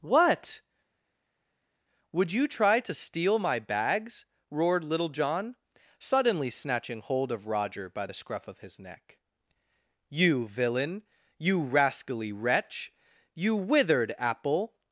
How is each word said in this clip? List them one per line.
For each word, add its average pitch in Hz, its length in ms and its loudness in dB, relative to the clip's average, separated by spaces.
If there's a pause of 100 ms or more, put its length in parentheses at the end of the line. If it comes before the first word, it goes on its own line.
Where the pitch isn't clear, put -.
"What! 247 600 2 (1500)
would 170 220 0
you 277 160 0
try 220 320 4
to 170 140 -6
steal 185 460 2
my 151 200 0
bags?" 120 680 -2 (240)
roared 170 340 0
Little 160 260 -2
John, 151 460 -4 (440)
suddenly 214 500 2
snatching 120 520 -4
hold 131 300 -2
of 107 160 -6
Roger 104 420 -2
by 101 180 -6
the 98 80 -10
scruff - 340 -6
of 98 120 -14
his - 200 -14
neck. 90 400 -20 (920)
"You 143 380 2
villain 127 560 -2 (360)
you 180 220 0
rascally 127 680 0
wretch 120 640 -2 (420)
you 214 200 0
withered 185 640 2
apple!" 143 580 -2 (160)